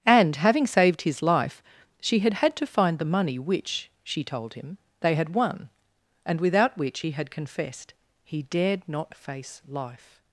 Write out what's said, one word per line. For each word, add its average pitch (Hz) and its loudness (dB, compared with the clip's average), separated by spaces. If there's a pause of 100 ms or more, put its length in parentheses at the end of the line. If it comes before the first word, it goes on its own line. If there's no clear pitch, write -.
And, 202 8
having 233 4
saved 180 4
his 151 -2
life, 156 0 (380)
she - 0
had 208 0
had 302 2
to 302 -4
find 180 0
the 156 -4
money 160 -2
which, - -6 (140)
she - -6
told 113 -8
him, 143 -14 (240)
they 165 2
had 160 -2
won, 233 -2 (560)
and 165 -2
without 196 2
which 139 -4
he 160 -4
had 143 -6
confessed - -8 (300)
he 151 -8
dared 185 -2
not 156 -8
face - -14
life. 135 -12 (120)